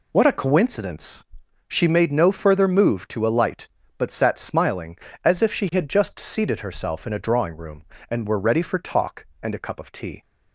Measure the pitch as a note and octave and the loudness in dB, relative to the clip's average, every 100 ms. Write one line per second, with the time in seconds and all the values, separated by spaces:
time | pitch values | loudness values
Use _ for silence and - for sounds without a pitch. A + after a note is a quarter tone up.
0 | _ F3+ A#3+ - C3+ D3 B3 - F#2 D#2 | _ 2 2 2 2 4 2 -2 -6 -8
1 | - - _ - _ _ _ - E3 E3 | -10 -12 _ -20 _ _ _ 0 4 4
2 | E3 C#3+ F3+ - G3+ F#3+ F#3+ F#3 F#3+ F#2+ | 2 4 2 4 2 4 4 4 4 2
3 | - A#2 A2 A#2 G#2 D2+ - _ _ _ | -4 -2 0 2 0 -2 -18 _ _ _
4 | B2 - B2+ - - D#3+ E3+ F#2 E2 E2+ | -4 2 2 2 -2 0 0 -2 -8 -14
5 | - - D#3+ F3+ A3 - F#3 F#3 D3 G3+ | -20 0 0 2 0 0 -2 -2 0 0
6 | G3 - - - G3 G#2+ G2+ - F2+ D#2+ | 0 -6 -6 -2 -2 -4 -6 -6 -6 -6
7 | A2 G#2 A2+ A#2+ F2+ D#2+ D#2+ D2+ - - | -6 -6 0 0 0 -8 -12 -14 -20 -20
8 | - A#2+ G#2 G#2 G#2 C#3 F3 F3+ - - | -8 -6 -2 0 2 0 0 -6 -2 -2
9 | - - - _ A2 G2+ - - - - | -2 -10 -20 _ -8 -8 -8 -10 -12 -12
10 | G2 - _ _ _ | -12 -12 _ _ _